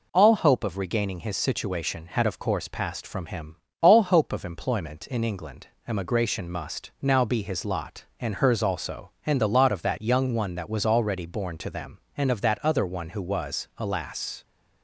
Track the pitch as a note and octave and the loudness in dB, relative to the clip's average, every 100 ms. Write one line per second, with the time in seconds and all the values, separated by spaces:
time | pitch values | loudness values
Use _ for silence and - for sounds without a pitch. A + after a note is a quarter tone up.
0 | _ F3+ G#3+ G#3+ D#3+ C3 G2+ F2+ F#2 A2 | _ 6 6 8 6 4 2 -2 -2 0
1 | G2+ F#2 G#2+ G2 - B2 G#2 F2+ D#2+ F2+ | 0 -2 -4 -2 -2 -2 -2 -2 -4 -8
2 | E2+ - A2 - - F#2+ - - F#2 - | -4 0 0 0 -2 -2 -2 -4 -4 -6
3 | - G2 F2 E2+ D#2 - _ _ E3+ A3+ | -8 -8 -6 -8 -10 -16 _ _ 8 8
4 | G3 F3 - F#2 F#2 E2 - A2 D#2+ D2+ | 8 4 4 -4 -4 -6 -2 -2 -2 -10
5 | - B2 A2+ G2 D2+ - - _ - G#2 | -6 -2 -2 -4 -8 -12 -20 _ -4 -4
6 | F2+ A#2+ A#2+ - F2 F2 - - - _ | 0 0 0 -2 -4 -4 -6 -10 -12 _
7 | C#3 C3 A#2 A#2 G2 F#2 G#2 F2+ - - | 0 2 2 0 -2 -4 -2 -4 -4 -14
8 | - _ A#2 A2+ C3+ A#2 G#2 F2+ - - | -20 _ -6 2 2 4 0 0 -6 -10
9 | - _ - C#3 G#2+ A#2+ C3 G2 G2 E2+ | -14 _ -2 0 2 4 4 2 -2 -2
10 | G#2+ B2+ C3 A#2 G2+ F2 E2 G#2+ A2 A#2 | 0 0 2 0 -2 -4 -4 0 2 2
11 | G#2 F#2 E2+ G#2+ F#2 D#2+ F#2+ E2 C#2 - | 2 -2 -4 -4 -4 -6 -6 -6 -10 -14
12 | _ - C3+ A2+ A2+ G#2+ D3+ C#3+ F#2 F2+ | _ -2 -2 2 0 0 0 0 0 -2
13 | F2 G#2 F2+ F#2+ D2 - - - G#2+ F#2 | -4 -6 -2 -2 -2 -8 -10 -8 -4 -4
14 | D2 - - - _ _ _ _ | -6 -10 -10 -12 _ _ _ _